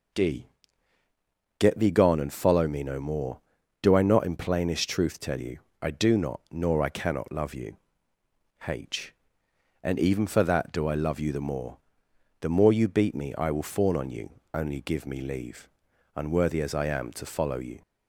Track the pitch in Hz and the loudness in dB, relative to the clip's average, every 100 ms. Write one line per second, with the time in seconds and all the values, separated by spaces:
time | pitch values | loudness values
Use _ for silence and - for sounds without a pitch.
0 | _ - 90 65 - _ _ _ _ _ | _ 0 0 -2 -12 _ _ _ _ _
1 | _ _ _ _ _ _ 104 - 107 90 | _ _ _ _ _ _ 4 4 2 6
2 | 90 80 71 - 92 87 80 73 69 67 | 6 4 -2 0 4 4 2 -2 -6 -6
3 | 71 76 65 62 _ _ _ _ 101 95 | -4 -4 -4 -8 _ _ _ _ 4 6
4 | 98 110 90 80 - 87 85 80 - - | 6 4 2 -6 -2 0 0 -2 -4 0
5 | 82 - - 65 62 62 _ _ 80 73 | -2 -2 -8 -6 -8 -12 _ _ -8 0
6 | 110 110 73 - _ 82 85 80 69 - | 2 2 0 -6 _ -4 0 2 0 -2
7 | 87 71 - 78 73 65 53 52 _ _ | -4 -4 -6 -6 -6 -8 -12 -14 _ _
8 | _ _ _ _ _ _ - 64 - - | _ _ _ _ _ _ -8 -8 -8 -10
9 | - _ _ _ _ _ _ _ - 92 | -12 _ _ _ _ _ _ _ -4 2
10 | 85 98 104 110 87 85 - - 76 76 | 2 2 2 2 2 2 0 -4 -2 0
11 | 78 71 76 69 69 67 62 62 _ _ | -2 -2 -4 -4 -6 -6 -8 -14 _ _
12 | _ _ _ _ 82 87 107 110 110 107 | _ _ _ _ 0 6 6 6 2 2
13 | 104 - 71 - 78 76 76 - 98 82 | 2 -2 -8 -4 -2 -2 -4 0 0 0
14 | 65 58 52 - _ 78 76 71 - 78 | -4 -10 -14 -18 _ -6 -4 -6 -4 -6
15 | 69 67 67 67 60 - - _ _ _ | -4 -8 -6 -8 -8 -14 -20 _ _ _
16 | _ - 76 85 85 80 73 78 73 71 | _ -8 -2 2 2 0 -4 -2 -2 -4
17 | 60 - - - 76 64 62 62 _ _ | -6 -12 -10 -4 -4 -4 -8 -14 _ _